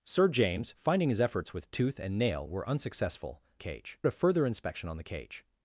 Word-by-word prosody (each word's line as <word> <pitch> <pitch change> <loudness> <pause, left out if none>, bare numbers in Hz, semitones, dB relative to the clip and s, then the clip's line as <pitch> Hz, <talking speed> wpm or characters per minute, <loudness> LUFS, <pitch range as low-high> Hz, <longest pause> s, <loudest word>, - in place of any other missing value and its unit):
Sir 185 +1 +5
James, 120 - +2
finding 180 -6 +3
his 120 -2 +2
efforts 120 - 0
with - - -9
tooth 130 +2 0
and 95 +1 -4
nail 105 - +1
were 95 +7 -6
unsuccessful, 140 +2 -2
cage - - -11
a - - +5
further 175 -4 +3
inspection 105 -7 -3
on 80 - -7
the 80 - -10
cage. - - -11
120 Hz, 190 wpm, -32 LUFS, 95-145 Hz, -, Sir